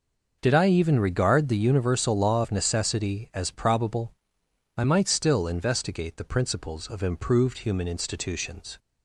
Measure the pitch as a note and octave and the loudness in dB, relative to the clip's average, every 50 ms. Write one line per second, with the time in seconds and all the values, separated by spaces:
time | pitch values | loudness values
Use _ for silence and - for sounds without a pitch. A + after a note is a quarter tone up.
0 | _ _ _ _ _ _ _ _ - C3 C3 D#3 F#3 G3 F3+ F3 F3 D#3+ D3+ A#2+ | _ _ _ _ _ _ _ _ 2 4 4 6 6 6 4 4 4 4 4 4
1 | G2+ F#2+ F2+ G2+ F#2 F#2+ A#2+ D3+ D3+ C3 A#2 G2+ G#2 A#2+ C#3 C#3+ A#2 B2 B2+ - | 4 2 2 2 4 4 4 4 2 2 0 2 2 4 2 2 2 2 0 0
2 | - B2+ A2 G2+ G2 G#2 A2+ A#2 A#2 - G#2+ G2 - - - A2 G#2+ - - A2 | 0 0 0 2 2 2 2 0 0 -2 -2 -2 -2 0 -2 -2 -2 -2 -2 -2
3 | G#2 G2+ G2 G#2 A#2 - - F#2+ F2+ - - - - A2+ A#2 A2+ A#2 G#2 - A#2 | -2 -4 -4 -6 -10 -10 -8 -6 -6 -6 -8 -2 0 2 2 2 0 -2 -4 -6
4 | A2+ A2+ - _ _ _ _ _ _ _ _ _ _ _ _ - A#2+ C3 D#3+ G3 | -6 -8 -12 _ _ _ _ _ _ _ _ _ _ _ _ -2 0 2 4 2
5 | F#3+ - - - - D#3+ C#3+ G#2 E2+ E2+ F2 F2 F2 A#2+ B2+ - - - - - | 2 2 -2 0 2 2 2 2 0 -2 -4 -2 -2 -2 -2 -2 -4 -6 -8 -6
6 | D#2+ E2 - - - _ - B2+ B2+ - - - - D#2+ D#2+ D#2+ - - - F#2 | -8 -8 -8 -10 -10 _ -2 -2 0 0 -4 -8 -8 -10 -10 -10 -12 -12 -6 -4
7 | G2 F#2 F2 - - - B2+ A#2+ B2+ B2+ - - - A2+ G2 F#2 F2 F2 E2+ E2 | -2 -2 -2 -4 0 2 2 2 2 2 -2 -6 -4 -4 -2 -2 -2 -4 -4 -6
8 | - - - E2 - F#2+ E2+ E2 - - E2 E2 - - - - _ _ _ _ | -6 -8 -8 -8 -6 -6 -6 -6 -8 -10 -12 -16 -16 -18 -18 -18 _ _ _ _